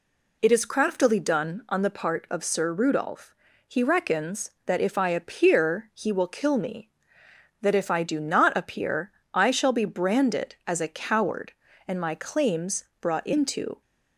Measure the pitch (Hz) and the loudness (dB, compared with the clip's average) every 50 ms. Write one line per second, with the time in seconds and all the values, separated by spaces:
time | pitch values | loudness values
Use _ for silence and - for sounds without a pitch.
0 | _ _ _ _ _ _ _ _ - 214 240 226 - - - 277 277 349 330 - | _ _ _ _ _ _ _ _ 4 4 4 4 2 -2 0 2 2 2 2 2
1 | 294 240 220 202 156 - 165 151 156 165 170 220 - - 202 190 196 202 202 - | 4 4 4 2 2 2 0 0 0 -2 -6 -10 -6 -4 -2 0 0 -2 -2 -2
2 | - 170 165 - - _ 175 165 - - - 175 160 170 170 175 240 277 - - | -4 -2 -2 -2 -4 _ -8 -6 -4 -4 -2 -2 -2 -2 0 0 2 2 2 0
3 | - - - - - _ _ _ _ _ _ _ _ _ - 254 247 262 330 359 | -2 -4 -10 -14 -18 _ _ _ _ _ _ _ _ _ -2 0 2 2 2 0
4 | - - 165 156 156 165 196 - - - _ _ _ - 180 175 190 196 - 202 | 0 -2 -2 -2 -2 -6 -8 -8 -10 -12 _ _ _ -4 0 0 0 0 0 0
5 | 190 180 170 175 - - - - - 381 339 180 160 160 165 202 - _ _ - | 0 0 0 -2 -4 -8 -2 4 4 6 6 6 4 2 -2 -4 -8 _ _ -6
6 | - 214 202 185 180 180 - - - 294 294 233 160 - 214 220 - _ _ _ | -4 -2 0 0 -2 -2 -4 -2 -2 0 0 0 -2 -4 -8 -14 -18 _ _ _
7 | _ _ _ _ - - - - _ _ _ _ - 202 202 196 190 - 180 170 | _ _ _ _ -20 -20 -20 -20 _ _ _ _ 0 2 2 2 0 0 0 0
8 | 170 170 160 156 151 151 175 214 311 - - - - - - 208 - - - 156 | 0 -2 -4 -4 -2 0 2 4 4 4 2 -2 -6 -6 -8 -6 -4 -2 -2 -4
9 | 175 - _ _ _ _ - 185 190 240 262 - - 269 247 240 214 170 - - | -4 -8 _ _ _ _ 0 2 2 4 2 2 2 2 2 2 -2 -2 -2 -2
10 | 180 185 208 262 285 247 - - - - - _ _ - 180 165 165 156 _ - | 0 2 2 4 2 2 0 -2 -6 -8 -12 _ _ -4 -4 -2 -4 -6 _ -12
11 | - - 220 220 208 160 - - - - _ _ _ _ - _ _ - 185 180 | -4 0 0 0 0 0 -2 -6 -10 -14 _ _ _ _ -20 _ _ -8 -6 -4
12 | 170 160 160 - - - - 302 294 233 170 160 170 190 - - - _ _ _ | -4 -6 -6 -8 -10 -4 -2 0 0 2 0 -2 -4 -4 -6 -8 -8 _ _ _
13 | - 170 160 156 - - 262 302 285 - - - - - - _ _ _ _ _ | -4 -2 -2 -2 -2 0 0 0 0 0 -2 -6 -6 -8 -10 _ _ _ _ _
14 | _ _ _ | _ _ _